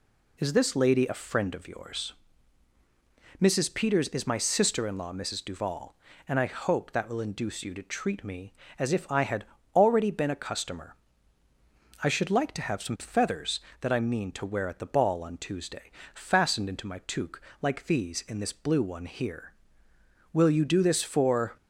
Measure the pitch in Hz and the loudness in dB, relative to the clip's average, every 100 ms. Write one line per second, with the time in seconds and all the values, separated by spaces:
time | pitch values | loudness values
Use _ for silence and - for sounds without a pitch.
0 | _ _ _ _ 143 185 254 139 131 131 | _ _ _ _ 2 2 2 4 6 6
1 | 127 - - 120 98 90 - - - - | 2 -2 -2 0 0 -4 -14 -16 -12 -10
2 | - - _ _ _ _ _ _ _ _ | -10 -14 _ _ _ _ _ _ _ _
3 | _ _ - - 185 190 160 - 220 202 | _ _ -20 2 4 4 -2 0 2 2
4 | 139 139 - 113 - - 202 - 110 95 | 2 -2 -2 -2 0 2 2 2 -4 -4
5 | 87 92 92 98 - 92 101 82 67 _ | -6 -6 -6 -8 -8 -4 -4 -4 -12 _
6 | - - - 135 123 - - 156 - 120 | -20 -20 -2 0 0 -2 0 0 0 -4
7 | 110 117 110 98 110 - 101 92 98 - | -2 -4 -4 -2 -4 -4 -8 -10 -10 -6
8 | - 98 107 90 98 _ - - 131 180 | -4 -4 -8 -10 -12 _ -20 -4 0 0
9 | - 139 135 107 - _ _ 175 214 233 | 2 0 0 -2 -6 _ _ 6 6 6
10 | 214 160 147 143 - 110 - 90 - - | 2 0 -2 -2 -6 -6 -6 -10 -12 -20
11 | _ _ _ _ _ _ _ _ _ - | _ _ _ _ _ _ _ _ _ -2
12 | 147 - 165 208 302 - - 101 - 113 | -2 0 2 0 0 -6 -4 -4 -4 -8
13 | - 233 247 87 - - - - 127 123 | -2 2 2 0 -6 -8 -10 -8 0 0
14 | 117 120 95 - 98 101 92 - 92 143 | 2 -2 -4 -6 -6 -4 -4 -6 0 2
15 | 113 87 82 87 - 95 - - - - | 2 0 -6 -12 -8 -8 -8 -14 -16 -20
16 | - - - 185 175 - 98 92 101 92 | -20 -18 2 2 4 0 -4 -6 -8 -10
17 | - - 87 - - - 143 139 - 151 | -6 -6 -6 -8 -20 -4 -4 -4 0 0
18 | 87 85 - 107 104 - 147 156 95 85 | 0 -8 -8 -6 -6 -4 2 2 2 -4
19 | 87 - 123 - - _ _ _ _ _ | -10 -6 -6 -6 -16 _ _ _ _ _
20 | _ _ _ 160 165 156 143 175 180 156 | _ _ _ 4 6 6 4 4 4 2
21 | - 151 131 120 117 - | 0 2 4 4 0 -6